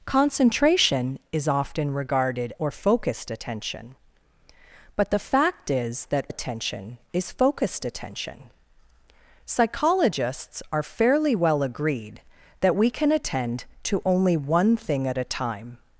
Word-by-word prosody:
Concentration 270 - +4
is 155 -1 -2
often 140 0 -1
regarded 130 -3 -1
or 150 -2 -2
focused 210 - 0
attention. 115 +1 -7 1.0
But 205 - 0
the 205 - +3
fact 290 - +1
is 120 -3 -2
that 140 -2 -1
attention 115 -1 -6
is 180 0 -3
focused 265 +3 +1
attention. - - -8 0.9
Psychologists 305 - +1
are 155 -1 0
fairly 265 - +3
well 160 -6 +2
agreed 125 -5 -3 0.4
that 190 -1 +4
we 225 +4 +4
can 300 +3 +1
attend 125 - -1 0.2
to 195 -3 0
only 185 -2 +3
one 170 +10 +3
thing 145 -12 -2
at 130 0 -2
a 125 - -1
time. 120 -1 -6
150 Hz, 120 wpm, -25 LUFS, -, 1.0 s, Concentration